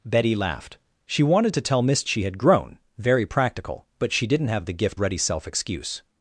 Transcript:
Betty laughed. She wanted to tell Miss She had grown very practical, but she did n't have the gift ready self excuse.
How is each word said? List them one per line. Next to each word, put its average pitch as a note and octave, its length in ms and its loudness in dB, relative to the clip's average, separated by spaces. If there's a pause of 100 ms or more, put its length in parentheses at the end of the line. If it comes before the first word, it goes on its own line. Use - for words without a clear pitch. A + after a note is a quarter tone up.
Betty A2+ 320 2
laughed. F#2 440 -6 (260)
She - 160 -2
wanted F3+ 320 4
to C#3 80 -2
tell B2+ 220 0
Miss C3 240 2
She G#2 160 -2
had F#2+ 140 -4
grown G#2+ 400 2 (200)
very A#2+ 280 2
practical, - 600 -4 (120)
but - 140 -2
she - 140 -2
did D3 160 2
n't B2 80 -2
have G#2 160 -2
the F#2 80 -6
gift F#2+ 260 -2
ready G2 180 0
self - 280 -4
excuse. - 560 -8 (180)